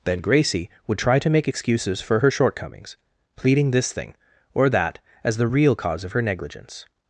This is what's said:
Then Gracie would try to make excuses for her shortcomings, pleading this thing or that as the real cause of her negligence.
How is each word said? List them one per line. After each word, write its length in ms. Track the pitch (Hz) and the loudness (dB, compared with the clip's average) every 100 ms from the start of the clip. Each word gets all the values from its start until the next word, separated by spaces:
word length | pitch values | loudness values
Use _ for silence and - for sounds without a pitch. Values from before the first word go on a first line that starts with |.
Then 160 | - 90 | -2 -2
Gracie 520 | 87 143 147 87 87 _ - | 2 2 2 -4 -8 _ -6
would 120 | 107 | -2
try 200 | - 135 | 2 2
to 100 | 160 | 2
make 200 | 156 139 | 0 0
excuses 540 | - - 117 - 92 | -4 -2 -2 -2 -6
for 180 | - 110 | -2 2
her 120 | 135 | 2
shortcomings, 640 | - 123 - 73 52 - - _ _ _ | 2 0 0 -14 -14 -20 -20 _ _ _
pleading 360 | - 131 135 143 | -2 2 2 2
this 220 | 123 - | 0 -2
thing 220 | - 57 - _ _ _ | -8 -12 -18 _ _ _
or 160 | - 135 | 0 2
that 300 | 107 82 - _ _ | 2 -2 -6 _ _
as 140 | 120 110 | -4 0
the 100 | 117 | 0
real 300 | 135 147 117 | 4 4 2
cause 280 | 87 82 | -2 -4
of 100 | 92 | -4
her 80 | 123 | -2
negligence. 640 | 113 90 78 52 - - - _ | -2 -4 -8 -14 -18 -20 -20 _